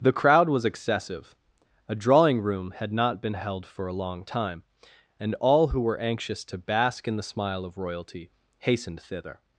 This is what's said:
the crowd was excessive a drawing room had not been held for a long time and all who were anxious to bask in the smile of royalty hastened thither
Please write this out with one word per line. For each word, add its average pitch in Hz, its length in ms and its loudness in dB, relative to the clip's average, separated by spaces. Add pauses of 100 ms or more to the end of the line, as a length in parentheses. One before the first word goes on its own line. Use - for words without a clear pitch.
the 131 100 6
crowd 160 360 6
was 127 160 0
excessive 98 680 -4 (520)
a 117 60 -6
drawing 127 480 6
room 98 360 -4
had 107 140 -6
not 117 300 0
been 104 140 -4
held 95 300 -6
for - 200 -10
a 92 80 -6
long 92 300 -6
time 95 400 -6 (560)
and 107 160 -2
all 143 340 4
who 131 140 0
were 113 180 0
anxious 113 460 -4
to - 120 -10
bask 110 500 -2
in 113 80 -2
the 104 80 -4
smile 95 420 -6
of 90 140 -12
royalty 87 500 -8 (300)
hastened 117 420 -2
thither 85 380 -12 (180)